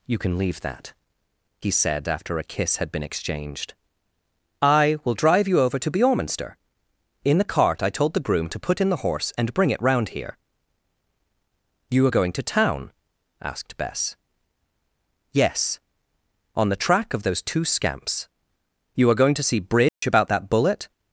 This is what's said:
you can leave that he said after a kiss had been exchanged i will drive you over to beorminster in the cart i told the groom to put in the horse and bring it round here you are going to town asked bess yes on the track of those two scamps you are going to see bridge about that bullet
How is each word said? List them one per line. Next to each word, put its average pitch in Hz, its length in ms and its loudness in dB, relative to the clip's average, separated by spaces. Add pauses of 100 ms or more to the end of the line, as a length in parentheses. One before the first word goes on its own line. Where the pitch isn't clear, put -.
you 117 120 -2
can 90 200 0
leave 92 240 -2
that - 320 -10 (640)
he 98 120 -2
said 76 360 -2
after 80 320 -4
a 78 40 -6
kiss - 340 -4
had 80 140 -4
been 78 120 -4
exchanged 73 720 -8 (880)
i 151 420 4
will 120 120 0
drive 180 320 4
you 185 120 4
over 131 200 2
to 151 120 -2
beorminster 190 680 0 (680)
in 143 140 4
the 196 140 0
cart 98 320 2
i 98 60 0
told 151 240 0
the 147 120 -2
groom 82 240 0
to - 100 -8
put - 220 -2
in 190 80 2
the 180 140 -2
horse 80 340 -2
and 117 160 -2
bring 190 160 2
it 107 120 -2
round 120 280 0
here - 280 -10 (1500)
you 131 180 4
are 123 100 2
going 90 180 2
to 135 100 -6
town 113 500 -2 (480)
asked - 360 -12
bess - 380 -6 (1160)
yes - 460 0 (760)
on 104 140 2
the 98 140 -2
track 202 300 2
of 107 100 -6
those 92 200 -2
two 165 220 -2
scamps - 640 -4 (680)
you 123 140 4
are 113 120 2
going 139 140 4
to 139 80 -4
see 120 160 0
bridge 120 480 0
about 110 220 4
that 98 200 0
bullet 135 400 0 (240)